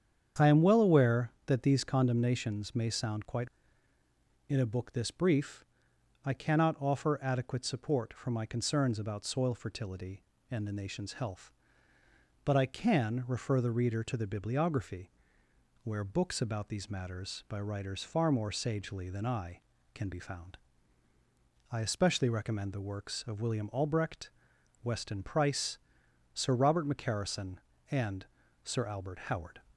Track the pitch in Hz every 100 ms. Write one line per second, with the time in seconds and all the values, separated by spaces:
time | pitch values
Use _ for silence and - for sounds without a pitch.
0 | _ _ _ - 147 147 175 226 208 156
1 | 120 120 120 _ - 131 139 135 - 135
2 | 127 120 123 123 113 104 104 120 113 -
3 | 117 107 - 123 123 _ _ _ _ _
4 | _ _ _ _ _ 139 120 123 - 117
5 | 113 - 185 147 - - _ _ _ _
6 | _ _ 135 139 - 156 160 - 139 139
7 | 156 143 135 127 - 127 - 120 - 139
8 | 110 - - 117 110 120 - 151 131 110
9 | 107 104 - - 127 117 110 - 101 92
10 | 92 98 _ _ _ 120 104 101 98 -
11 | 101 - 117 92 - _ _ _ _ _
12 | _ _ _ _ - 139 131 - 226 175
13 | 110 123 123 123 - 131 120 117 120 113
14 | 113 120 107 104 98 131 170 139 - 92
15 | 90 _ _ _ _ _ _ _ 113 107
16 | 101 175 180 - 113 107 104 104 - 95
17 | 92 92 98 - _ 104 101 104 98 95
18 | - 160 165 131 107 - 123 104 - 98
19 | 90 98 113 120 87 87 _ _ _ -
20 | 98 87 - 90 87 - _ _ _ _
21 | _ _ _ _ _ _ _ 117 107 -
22 | 180 - 127 113 - 104 98 101 98 101
23 | - - - 104 117 110 107 127 151 160
24 | 160 - - _ _ _ _ _ 117 113
25 | - 101 - 160 143 135 - - _ _
26 | _ _ _ - - 123 139 165 147 139
27 | - 104 101 - 92 90 _ _ _ 143
28 | 110 95 - _ _ _ - - 104 101
29 | 95 92 - 104 80 - _